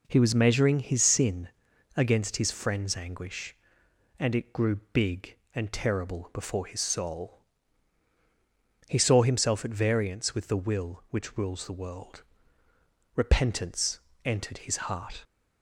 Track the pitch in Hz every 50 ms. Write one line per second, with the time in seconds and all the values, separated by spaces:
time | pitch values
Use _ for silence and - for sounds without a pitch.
0 | _ - - 135 120 110 117 117 117 117 117 131 139 139 143 143 127 - 139 120
1 | - - - - 139 110 87 87 87 - _ _ _ _ _ _ _ _ _ -
2 | 131 117 117 110 101 - - - 113 - - - - 117 101 101 101 98 - 95
3 | 87 90 90 - 92 95 - - - - - _ _ _ _ _ _ _ _ _
4 | _ _ _ _ 151 123 113 120 - _ _ - 117 110 104 104 - _ _ 123
5 | 107 92 90 95 - - - _ _ _ _ 120 110 104 - - - 120 101 95
6 | 90 92 95 85 90 - _ - - - - 101 90 - - - - - - -
7 | 90 85 80 82 90 - - _ _ _ _ _ _ _ _ _ _ _ _ _
8 | _ _ _ _ _ _ _ _ _ _ _ _ _ _ _ _ _ _ - 127
9 | - - 135 123 117 131 127 117 - 117 110 - - 117 110 101 110 107 113 113
10 | 107 95 90 110 - - - 113 - - 113 98 92 110 107 98 87 85 87 -
11 | - _ - 110 - - - - 104 92 92 - - - 95 90 92 90 87 92
12 | - - - - - _ _ _ _ _ _ _ _ _ _ _ _ _ _ _
13 | _ _ _ - 120 - - - 127 123 104 - 92 87 - - - - - -
14 | _ _ _ _ _ 131 113 98 - - 95 - - - - - - - 101 87
15 | - - - - - _ _ _ _ _ _ _